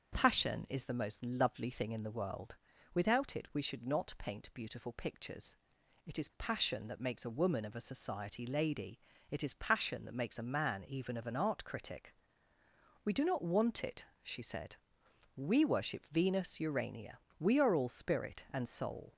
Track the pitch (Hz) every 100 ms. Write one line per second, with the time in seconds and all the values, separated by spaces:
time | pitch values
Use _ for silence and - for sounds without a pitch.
0 | _ - 254 - - 113 - 131 - 123
1 | 107 - 120 123 127 - 120 - 110 113
2 | 107 113 98 - 98 - _ _ - 175
3 | 175 247 277 - - 147 135 120 120 147
4 | - - - 104 - - 113 123 123 -
5 | 156 - - - - - _ _ _ _
6 | - 156 147 _ - 220 - 110 107 -
7 | 123 117 120 117 185 131 107 113 - 131
8 | - 104 101 - 120 143 160 139 98 110
9 | _ - _ 147 143 - - 214 - 117
10 | 107 120 117 - 117 143 147 98 - 135
11 | 123 117 117 120 202 - - 117 - 78
12 | - _ _ _ _ _ _ _ _ _
13 | - 202 320 370 170 185 233 - - -
14 | - _ - - 117 80 78 - _ _
15 | _ _ - - 139 254 294 113 - 123
16 | - 156 185 190 180 - 156 135 113 107
17 | 101 - _ _ 165 269 269 165 123 -
18 | - 147 - - - 139 120 - 110 110
19 | -